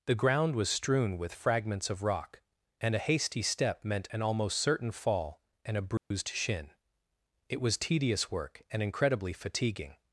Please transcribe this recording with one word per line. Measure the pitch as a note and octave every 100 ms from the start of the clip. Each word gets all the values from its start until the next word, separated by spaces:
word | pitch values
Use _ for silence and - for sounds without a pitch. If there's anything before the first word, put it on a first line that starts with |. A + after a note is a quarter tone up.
| -
The |
ground | A2+ C3 C#3 D#3+
was | B2 G2+
strewn | - - C3+ A2 F2+
with | E2+
fragments | - B2+ A#2 G#2+ G2 -
of | F#2+
rock, | G#2 F#2 - - _ _ _ _
and | A2+
a | A2
hasty | - D#3 - A#2+
step | G#2 - B2 F2+
meant | G#2+ G2+ -
an | A2
almost | A2 A2 G#2 -
certain | - D#3 A#2
fall | - - G2 D2+ - _ _
and | -
a | G#2
bruised | G2 A2+ _ G2 -
shin. | - - F#2 C#2+ _ _ _ _ _ _ _ _
It | -
was | A#2+ -
tedious | - D#3+ C3+ G2+ -
work | F#2 C#2+ - -
and | A2
incredibly | G2+ - C#3 B2 F#2+
fatiguing. | F2+ G2 - A#2 G2 C#2+ - _